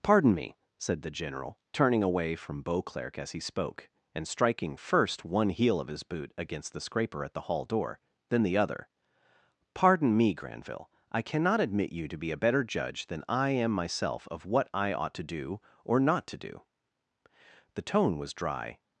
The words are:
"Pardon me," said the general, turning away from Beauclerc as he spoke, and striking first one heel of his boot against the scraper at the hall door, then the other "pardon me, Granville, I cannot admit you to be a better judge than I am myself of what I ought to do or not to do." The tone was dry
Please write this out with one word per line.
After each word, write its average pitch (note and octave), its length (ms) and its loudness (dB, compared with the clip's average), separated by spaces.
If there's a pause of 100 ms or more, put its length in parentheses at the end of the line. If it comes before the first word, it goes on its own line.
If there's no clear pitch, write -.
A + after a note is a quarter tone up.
"Pardon F3 300 8
me," D2 220 -2 (240)
said E2 240 -2
the E2 80 -6
general, C2+ 480 -8 (140)
turning B2 280 4
away F2 340 2
from D2 280 -10
Beauclerc E2+ 560 -4
as C#2 140 -10
he D#2 60 -8
spoke, - 500 -6 (260)
and - 120 -4
striking A2+ 480 0
first - 480 0
one G2+ 260 2
heel G#2 300 2
of C2 100 -4
his D2+ 120 -8
boot D2+ 380 -8
against D#2 340 -8
the - 80 -8
scraper A2+ 420 -4
at C#2 120 -10
the D#2+ 60 -6
hall D2+ 240 -4
door, D#2+ 340 -4 (300)
then A#2+ 120 4
the F#2 160 2
other G2+ 320 -2 (840)
"pardon D#3+ 420 6
me, A2+ 160 6
Granville, - 560 -10 (220)
I A2+ 100 0
cannot F3+ 400 2
admit G2+ 300 0
you E2 160 -6
to E2 100 -8
be D#2+ 140 -4
a D2+ 120 -2
better B2 200 4
judge C2+ 440 -6
than E2 220 -6
I C3+ 220 2
am A#2 200 2
myself F2 600 -2
of - 120 -10
what A#2+ 300 0
I G2+ 180 0
ought D#2 220 -2
to F2+ 100 -8
do D#2+ 380 -6 (240)
or B2 140 4
not D3 280 2
to - 100 -12
do." - 260 -14 (1120)
The G2 80 -4
tone D#3 340 2
was C#2+ 160 -6
dry B1+ 460 -6 (220)